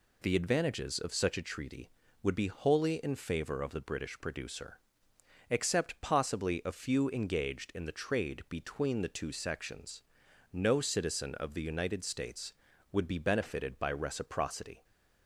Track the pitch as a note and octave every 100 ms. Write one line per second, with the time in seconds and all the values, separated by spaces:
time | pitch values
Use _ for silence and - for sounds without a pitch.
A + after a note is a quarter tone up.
0 | _ _ F#2+ F#2 F2 C3+ E3 - C2+ -
1 | F2+ - F#2+ - E2+ - C2+ - - _
2 | _ _ G2 F#2 G2 - C#3 D3+ D#3+ D#3+
3 | D3 C3 - E2 D2+ C2+ C#2+ D#2 - C#2
4 | C2+ - E2+ C#2 B1+ - - - _ _
5 | _ - _ - - A#2+ - F3 - -
6 | - D3 B2+ G2+ F#2 F2 - - - C3+
7 | C#3 B2 G2 E2+ C#2 C2+ - - D#2+ -
8 | - C3+ D2+ C2 - E2+ - - C#3+ A#2+
9 | E2+ - D#2+ - F2 D#2 - - - -
10 | _ _ _ - _ F2+ G2+ C#3+ C#3+ G#2
11 | E2 - C2+ - D#2 D#2 D#2+ D#2+ F#2 G2
12 | - - A#1+ - - _ _ _ _ G2
13 | E2+ F2+ E2+ G#2 - D2+ C2+ B1+ C#2+ C#2+
14 | D2 - - - C#2+ - - - _ _
15 | _ _